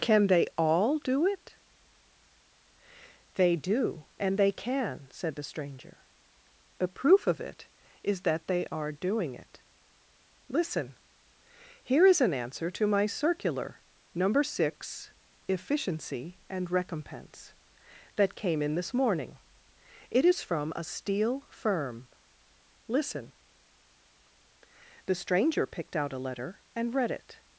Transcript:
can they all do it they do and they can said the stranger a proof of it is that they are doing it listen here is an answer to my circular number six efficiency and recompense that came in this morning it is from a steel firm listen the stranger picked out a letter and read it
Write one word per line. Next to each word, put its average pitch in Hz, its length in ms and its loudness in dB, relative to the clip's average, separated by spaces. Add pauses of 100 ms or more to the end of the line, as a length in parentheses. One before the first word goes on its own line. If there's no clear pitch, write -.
can 214 260 4
they 175 200 6 (100)
all 175 400 4
do 277 280 0
it 392 300 -2 (1800)
they 180 200 4
do 180 500 -2 (120)
and 196 200 0
they 202 140 4
can 190 600 -4
said 160 240 -6
the 147 80 -8
stranger 143 560 -12 (800)
a 180 80 0
proof 311 400 4
of 165 120 0
it 139 280 -10 (360)
is 190 180 -2
that 160 260 0
they 180 240 0
are 151 200 -4
doing 180 440 -4
it - 260 -20 (880)
listen 175 480 -2 (840)
here 302 220 4
is 381 140 8
an 208 140 4
answer 127 380 -4
to 214 160 0
my 202 180 2
circular 208 760 -2 (320)
number 208 300 2
six - 720 -4 (360)
efficiency 180 880 -4 (100)
and 185 220 -4
recompense 160 840 -6 (640)
that 196 180 4
came 160 280 -2
in 151 120 0
this 175 200 -4
morning 196 440 0 (720)
it 269 140 2
is 349 180 4
from 156 320 -2
a 170 100 -6
steel 214 680 -2
firm 135 580 -4 (800)
listen 185 440 -4 (1700)
the 185 80 0
stranger 180 520 0
picked - 300 -10
out 143 160 -2
a 131 60 -8
letter 131 440 -8 (120)
and 233 200 -4
read 254 160 0
it - 300 -10 (200)